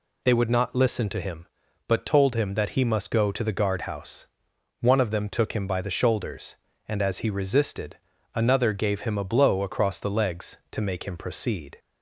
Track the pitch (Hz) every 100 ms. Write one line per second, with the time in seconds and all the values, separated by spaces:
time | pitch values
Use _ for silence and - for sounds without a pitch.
0 | _ _ - 120 113 120 123 127 127 -
1 | 104 - 87 82 - _ _ _ - 113
2 | - 147 139 117 98 101 104 - 123 107
3 | - 113 104 98 107 98 101 92 - 76
4 | - - - _ _ _ _ _ 117 135
5 | 117 107 104 - 110 107 95 92 92 -
6 | 120 110 87 69 - - _ _ - 104
7 | 98 92 110 98 98 123 143 - 76 -
8 | _ _ _ 117 117 131 117 101 104 104
9 | 117 104 95 117 139 95 98 - 98 -
10 | 101 104 101 87 - - _ - 101 92
11 | - 90 - - 127 98 71 - _ _